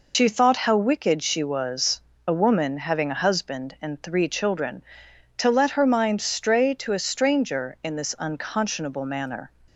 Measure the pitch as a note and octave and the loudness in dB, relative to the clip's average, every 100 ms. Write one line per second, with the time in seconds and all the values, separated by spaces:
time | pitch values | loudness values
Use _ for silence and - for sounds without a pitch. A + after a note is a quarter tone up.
0 | _ - A#3+ A3+ B3 B3+ - G#3+ G#3 D4 | _ 2 2 6 4 4 2 2 2 0
1 | F#3+ D#3 - E3 C#3+ C#3 B2+ B2+ - - | 2 0 0 -2 -2 -2 -4 -2 -2 -4
2 | _ _ - E3 A3 G3+ C#3+ C#3+ D#3 D#3 | _ _ -2 2 4 4 2 -2 -2 -2
3 | D3 C3+ F#3+ F#3 - C3+ C3+ - D#3 C#3+ | 0 0 0 0 -4 -8 -8 -10 -10 -8
4 | - F3+ E3 - G#3 F3+ C3 F#3 - - | -2 0 0 0 -2 -2 -4 -8 -18 -20
5 | - - _ - A#3+ A#3+ C#4 - C#4 A#3 | -20 -20 _ 0 2 4 2 2 2 4
6 | A3 G#3 - - - A3+ C4 C4+ - G3 | 2 0 -4 -4 0 2 2 0 -4 -2
7 | - - C4+ C#4+ A#3 C3+ B2+ - D#3+ D3+ | -4 0 2 2 0 -4 -6 -8 -6 -6
8 | D3 - D#3+ D3+ - G#3+ G#3+ - D3+ C3+ | -6 -6 -6 -6 -4 -2 -2 -4 -6 -6
9 | C3+ C#3 C3+ A2+ - _ _ | -6 -6 -6 -8 -12 _ _